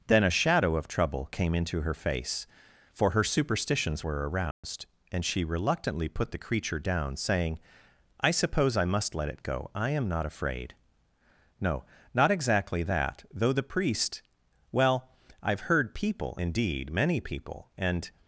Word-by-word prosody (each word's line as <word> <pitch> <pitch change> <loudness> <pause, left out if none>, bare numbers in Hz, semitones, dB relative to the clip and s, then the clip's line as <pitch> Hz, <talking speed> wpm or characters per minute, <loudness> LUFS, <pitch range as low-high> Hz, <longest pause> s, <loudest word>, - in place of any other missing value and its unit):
Then 110 -1 +8
a 95 - +6
shadow 80 -1 +5
of 80 - -2
trouble 70 +1 -1
came 85 -3 0
into 85 0 -1
her 80 +1 -1
face, 60 -4 -3 0.5
for - - +3
her 110 0 +4
superstitions 110 - +1
were 70 -3 -3
aroused, 90 -4 -4 0.2
and 90 -2 -2
she 90 0 +1
reluctantly 80 -1 -1
put - - -4
the - - -7
creature 105 -8 -2
down, 70 -5 -2
saying: 85 -5 0 0.6
"I 155 - +6
suppose 150 -8 +3
I 90 - +4
must 105 +2 0
let 75 -2 -2
it - - -9
go; - - -5
I 110 +7 0
am 145 -6 0
not 80 -3 -1
afraid 65 -5 -5 0.8
no, - - -1 0.3
not - - +6
exactly 105 - +2
that, - - -1
though 115 +6 +2
the 135 0 +1
priest 145 - 0 0.5
well, 130 0 +3 0.3
I've 100 -2 0
heard 145 -10 +3
people 210 0 -3
indeed, 85 - -1
many - - +3
people... - - -10
And 90 -3 -1
90 Hz, 160 wpm, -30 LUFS, 80-120 Hz, 0.8 s, Then